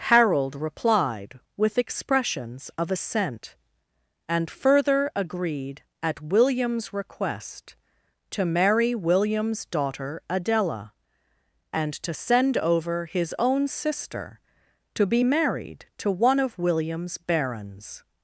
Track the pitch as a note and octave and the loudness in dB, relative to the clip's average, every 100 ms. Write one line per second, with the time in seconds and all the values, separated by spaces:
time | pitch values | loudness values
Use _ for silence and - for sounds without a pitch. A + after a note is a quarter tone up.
0 | - A#3 A3+ D#3 C3+ C#3 D#3 - A3+ G#3+ | 6 6 6 4 0 -4 -6 -2 2 2
1 | C#3 A2 G2+ - _ - G#3+ - - - | 2 -4 -10 -16 _ -2 0 0 -4 -8
2 | - C4+ A#3+ D3+ A#2 B2+ - - E3+ F#3+ | 0 0 0 -6 -8 -10 -12 -6 -2 -2
3 | - A3 F3 A2+ - _ _ _ _ _ | -2 -2 -2 -4 -14 _ _ _ _ _
4 | _ _ - E3+ E3 - C4+ C#4+ C#4+ C#4 | _ _ -2 -2 -2 0 4 6 6 2
5 | C#4+ - E3+ F3+ F3 D3 C3+ C#3 _ _ | 0 -2 -4 -4 -2 -2 -6 -10 _ _
6 | E3 D#3 D3+ G3+ C4 B3 A#3+ A#3 - G3+ | -4 -4 2 4 4 2 -2 -2 -4 -8
7 | - - F3+ G2+ - - - - _ _ | -8 -4 -4 -4 -10 -18 -20 -20 _ _
8 | _ _ _ - F3+ E3 F#3+ A3+ A#3 A#3+ | _ _ _ -2 0 4 4 4 2 0
9 | E3 F#3 G#3 G#3+ A3 A3 - D#3+ C#3 - | 2 4 4 0 -2 -4 -4 -2 -2 -4
10 | C#3 D#3+ - F#3 F3+ A3 F#3 A2 G#2 _ | -8 -8 -4 -2 0 0 0 -2 -8 _
11 | _ _ _ _ _ _ _ D#3 D#3 C#3+ | _ _ _ _ _ _ _ -2 -2 -4
12 | - D#3 - A#3+ C4+ C4 E3+ E3+ E3 E3+ | -8 -8 2 4 4 2 2 2 0 -6
13 | E3 F3+ E3+ - B3 C4+ C#4+ - D4+ D4 | -2 -2 -2 0 2 2 0 -2 -4 -4
14 | - G#2+ E2+ A2 _ _ _ _ _ - | -8 -8 -10 -14 _ _ _ _ _ -2
15 | G3 A#3 B3 D4+ D4+ C#3+ C#2+ - - - | 2 4 2 2 0 -2 -6 -14 -20 -6
16 | G#3 F3+ A#3+ C4+ C4 - F3 D#3+ D#3+ E3 | -4 2 4 4 0 0 0 2 0 -4
17 | F3 - - E3 C3 A2+ G2+ G2 - - | -6 -8 -2 0 0 -4 -10 -14 -16 -18
18 | _ _ | _ _